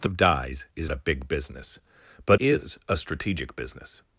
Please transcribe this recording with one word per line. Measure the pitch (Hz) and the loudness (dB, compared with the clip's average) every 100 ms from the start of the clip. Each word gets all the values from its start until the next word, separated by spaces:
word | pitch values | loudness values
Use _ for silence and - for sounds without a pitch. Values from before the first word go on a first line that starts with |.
The | |
of | 98 92 | -2 4
dyes | 92 71 64 65 - | 6 6 -2 -10 -12
is | - 80 | -8 -4
a | 69 | -2
big | - 69 64 | -2 -4 -2
business, | 71 - 64 - - _ _ - - - | -2 -2 -6 -14 -14 _ _ -20 -10 4
but | 104 | 6
is | 135 147 - - - | 6 2 0 -10 -2
a | |
strategic | 123 - 71 104 87 62 | -2 0 -4 -2 -4 -6
business. | - 60 - - - _ | -8 -10 -10 -14 -16 _